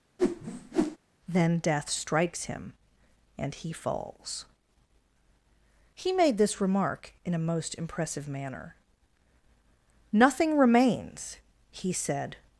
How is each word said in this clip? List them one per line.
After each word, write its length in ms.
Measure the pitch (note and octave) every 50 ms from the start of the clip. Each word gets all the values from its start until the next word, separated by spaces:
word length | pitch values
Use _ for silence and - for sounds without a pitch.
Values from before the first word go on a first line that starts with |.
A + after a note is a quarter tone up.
| _ _ _ - F4+ - - - - - - - - - - - D4+ - - _ _ _ _ _ _ -
Then 300 | E3 F#3 E3 E3 E3+ E3
Death 300 | - F3 D3+ D3 - -
strikes 560 | - - - - D#3+ D#3 F3+ F3 - - -
him, 280 | - - - - - - _ _ _ _ _ _ _ _ _ _ _ _
and 180 | - - C#3 -
he 180 | - - D#3+
falls." 760 | D#3+ - - - - G1+ - - - _ - - - - - _ _ _ _ _ _ _ _ _ _ _ _ _ _ _ _ _ _ _ _ _ _ _ _ _ _ _ _ _
He 200 | _ - - F#4
made 260 | F#4 F#4 F4 D4+ A3+ G3
this 220 | G#3 G3+ - -
remark 520 | G3+ F#3+ F#3+ G3 F#3+ C#3 - - - - _ _ _
in 80 | F3 F3
a 40 | E3
most 360 | D#3+ E3 E3+ E3 D#3 - -
impressive 520 | - E3 D#3+ - - D#3+ D3 - D3 C#3+
manner. 480 | D3 C#3 C#3 C#3 C3+ B2+ - - E3 - _ _ _ _ _ _ _ _ _ _ _ _ _ _ _ _ _ _ _ _ _ _ _ _ _ _ _
"Nothing 440 | - G#3 A#3+ C#4+ - - E4 D#4 D#4
remains," 800 | D4 C4+ A#3+ A#3 A#3+ B3+ B3 F3+ - D#2+ - - - - - - - _ _ _ _ _ _
he 220 | - - - F#3
said 440 | E3+ - - - C#3+ C#3 C3+ - - - _ _ _